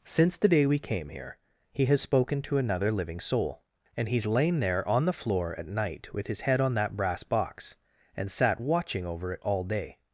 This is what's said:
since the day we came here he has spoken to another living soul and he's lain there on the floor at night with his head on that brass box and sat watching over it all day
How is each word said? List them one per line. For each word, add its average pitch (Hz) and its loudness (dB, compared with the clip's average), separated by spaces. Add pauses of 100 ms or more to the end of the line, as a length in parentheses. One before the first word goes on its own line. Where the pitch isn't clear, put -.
since - 2
the 214 4
day 156 6
we 143 2
came 85 -4
here 73 -12 (340)
he 135 2
has 139 4
spoken 143 2
to - -2
another 104 2
living 87 -2
soul 90 -2 (340)
and 113 -2
he's 117 0
lain 143 2
there 92 0
on 120 2
the 180 0
floor 87 -2
at 80 -8
night 98 -6
with 101 -6
his 107 -4
head 131 2
on 131 2
that 104 -2
brass 95 -2
box - -4 (400)
and 98 -4
sat 117 2
watching 131 -2
over 87 -6
it 87 -8
all 98 0
day 95 -4 (160)